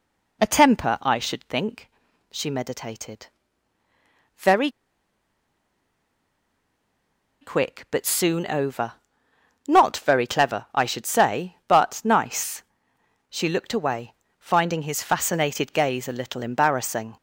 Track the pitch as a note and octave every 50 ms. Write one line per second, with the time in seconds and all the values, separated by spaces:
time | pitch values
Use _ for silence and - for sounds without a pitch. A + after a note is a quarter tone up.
0 | _ _ _ _ _ _ _ _ G#3+ - - - D4+ C#4 A3 - - B2 A2+ -
1 | - C3+ A#2+ A#2 - - - - _ _ - B2+ F3+ A3 - - - _ _ _
2 | _ _ _ _ _ _ - - - D3+ C#3 B2+ A#2+ - B2 - - A#2 A2 -
3 | - - A2 _ - - _ _ _ _ _ _ _ _ _ _ _ _ _ _
4 | _ _ _ _ _ _ _ _ - F#3+ F#3+ G#3 C#4 D4 _ _ _ _ _ _
5 | _ _ _ _ _ _ _ _ _ _ _ _ _ _ _ _ _ _ _ _
6 | _ _ _ _ _ _ _ _ _ _ _ _ _ _ _ _ _ _ _ _
7 | _ _ _ _ _ _ _ _ _ - - D#3 - - _ - - _ - C3
8 | - - - - F#3 E3+ E3 E3+ F3 - D3 D3 C#3 C#3 C3 - A#2 A#2 - _
9 | _ _ _ _ _ _ _ _ _ _ _ _ _ - D4+ F#4+ D4+ - - -
10 | - - C#3 B2+ A#2+ - - D#3 C#3+ B2 A2+ G#2 - _ - C#3 B2+ A#2+ - A#2+
11 | - - - A#3 G3+ B2+ G#2 C3 F3 F#3 _ _ _ _ F3+ D#3+ - - - -
12 | - A3 A3+ E3+ - - - - - - - - _ _ _ _ _ _ _ _
13 | _ _ _ _ _ _ - - F3 D#3+ E3 F#3+ - - - A3 D#3 C#3 B2 A#2
14 | A#2+ - _ _ _ _ _ _ _ - - F3 E3+ E3+ E3+ D#3+ D3 D#3 D3 -
15 | - - F3+ - - - F3+ E3 D3+ D3 - - D3 - _ D#3 D3+ C#3 B2+ B2+
16 | B2+ C3+ B2 A#2+ B2 - - B2 A#2+ A#2 B2 C3 D3 D#3 C#3+ B2+ - - - A#2
17 | A2 A2+ A2+ _